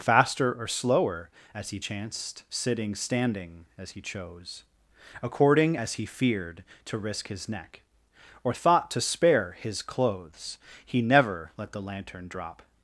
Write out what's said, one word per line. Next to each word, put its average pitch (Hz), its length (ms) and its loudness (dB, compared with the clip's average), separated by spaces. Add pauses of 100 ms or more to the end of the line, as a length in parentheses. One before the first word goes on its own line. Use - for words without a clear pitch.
Faster 123 500 4
or 117 160 -8
slower 120 600 0 (240)
as 104 160 -10
he 98 100 -8
chanced, - 720 -10
Sitting 110 440 -2
standing 95 720 -4 (120)
as 92 140 -14
he 101 80 -14
chose, 87 640 -12 (580)
According 147 540 6
as 117 200 -4
he 110 120 -6
feared 98 580 -2 (220)
to - 120 -6
risk 104 320 -6
His 95 180 -10
neck, 95 340 -12 (640)
or 120 100 0
thought 170 380 4
to - 100 -4
spare 117 580 2
his 107 220 -8
clothes, 95 760 -4 (280)
He 123 160 0
never 113 560 4
let 104 140 -10
the 104 100 -6
lantern 95 460 -10
drop. 87 340 -10 (240)